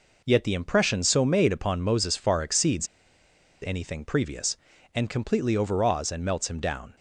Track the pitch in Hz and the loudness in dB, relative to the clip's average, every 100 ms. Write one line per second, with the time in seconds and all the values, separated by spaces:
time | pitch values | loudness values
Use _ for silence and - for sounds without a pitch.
0 | _ _ - 120 - 92 87 208 208 98 | _ _ 2 2 4 -2 2 2 2 0
1 | 85 143 131 190 143 90 104 90 92 113 | 2 2 2 4 2 2 -2 0 0 0
2 | 90 - - 87 78 - 170 92 - _ | 0 -2 0 0 0 0 0 -2 -6 _
3 | _ _ _ _ _ _ - 92 87 78 | _ _ _ _ _ _ -6 -6 -4 -8
4 | 76 147 82 64 - - _ - _ 120 | -2 -2 -2 -4 -6 -6 _ -20 _ -4
5 | 120 127 113 214 123 107 101 95 113 80 | -2 -4 0 0 2 0 2 2 2 0
6 | 76 82 87 87 - 82 85 67 67 - | -2 -4 -2 -2 -4 -4 -4 -4 -10 -18